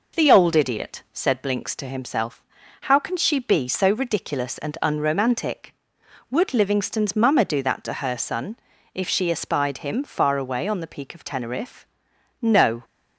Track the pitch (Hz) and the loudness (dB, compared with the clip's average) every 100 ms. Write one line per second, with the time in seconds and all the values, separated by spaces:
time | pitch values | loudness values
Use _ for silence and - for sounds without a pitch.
0 | _ - 302 220 175 156 131 113 - - | _ 0 8 8 8 2 2 -4 -8 -12
1 | _ - - 131 135 127 - - 131 135 | _ -4 -2 0 -2 -4 -6 -8 -8 -8
2 | 127 120 113 - _ _ - - - 277 | -4 -4 -4 -8 _ _ -20 -18 0 2
3 | - 359 - 285 - 180 127 - 190 214 | 2 -4 0 -2 2 0 0 2 2 2
4 | 262 196 - 214 123 - 147 - 151 151 | -2 -4 -2 -4 -4 -6 -8 -2 -2 0
5 | 151 165 233 233 135 - - _ _ _ | 0 0 0 0 -4 -8 -14 _ _ _
6 | _ - _ 269 370 240 196 208 - 220 | _ -20 _ 0 2 2 2 2 0 -2
7 | 208 214 233 302 196 143 127 - - - | 0 2 4 4 2 0 0 -2 -6 -4
8 | 135 123 - 120 151 233 _ _ _ - | -4 -4 -4 -4 -4 -10 _ _ _ -8
9 | 180 - 175 156 - 156 143 139 143 214 | -4 -2 -2 -2 -2 0 -2 -4 -4 -4
10 | 285 - 143 139 131 127 175 202 165 - | -6 0 2 2 -2 -4 -2 -4 -6 -10
11 | 139 - - 139 120 123 247 - _ _ | -12 -12 -8 -6 -4 -6 -8 -14 _ _
12 | _ _ _ _ 226 208 123 117 - _ | _ _ _ _ 2 4 4 0 -10 _
13 | _ | _